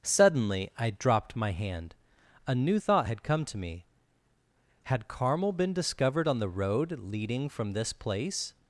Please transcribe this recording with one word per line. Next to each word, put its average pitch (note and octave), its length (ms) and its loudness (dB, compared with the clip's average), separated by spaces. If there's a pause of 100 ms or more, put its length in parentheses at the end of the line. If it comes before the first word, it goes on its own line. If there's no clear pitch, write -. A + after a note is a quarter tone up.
Suddenly A2+ 720 4
I A#2 120 0
dropped A2 460 0
my G#2+ 160 -2
hand; F2 420 -6 (540)
a C3 80 0
new D#3 240 2
thought F#3+ 320 2
had G#2+ 180 -4
come D#3 220 0
to - 120 -10
me. F2 280 -6 (960)
Had A#2+ 240 -2
Carmel E3+ 460 0
been F#3 180 0
discovered D#3+ 560 0
on B2+ 120 2
the G2+ 100 0
road G#2+ 520 0
leading G#2+ 460 -4
from G#2 240 -4
this A2 220 -2
place? A#2+ 600 -4 (160)